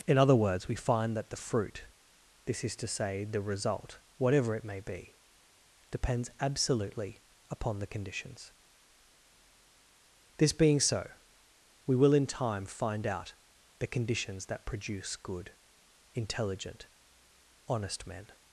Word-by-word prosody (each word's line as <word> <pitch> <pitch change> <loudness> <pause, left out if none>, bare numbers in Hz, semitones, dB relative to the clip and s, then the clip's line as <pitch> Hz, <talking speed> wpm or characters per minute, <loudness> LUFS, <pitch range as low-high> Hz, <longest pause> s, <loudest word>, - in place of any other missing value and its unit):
In 150 -4 +7
other 135 0 +10
words, 100 -5 +2
we 120 - -1
find 110 +1 +1
that 110 - -4
the - - -8
fruit, - - -2 0.6
this - - -3
is - - -2
to - - -5
say, 100 -2 -2
the 105 0 -2
result, 100 0 -3 0.2
whatever 125 -3 +4
it 110 - -7
may 100 -2 -8
be, - - -11 0.7
depends 120 0 -2
absolutely 135 -6 0 0.3
upon 110 -4 -4
the 100 - -5
conditions. 100 -3 -8 1.8
This 155 -2 +6
being 155 -3 +7
so, 130 - +4 0.7
we 130 - +4
will 140 +3 +8
in 140 -2 +6
time 110 -8 -2
find 105 +1 -3
out - - -4 0.5
the - - -2
conditions 110 -6 -2
that - - -7
produce 100 -5 -6
good, 90 -3 -10 0.6
intelligent, 105 -4 -4 0.8
honest 100 -4 -3
men. - - -13
110 Hz, 130 wpm, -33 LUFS, 100-130 Hz, 1.8 s, other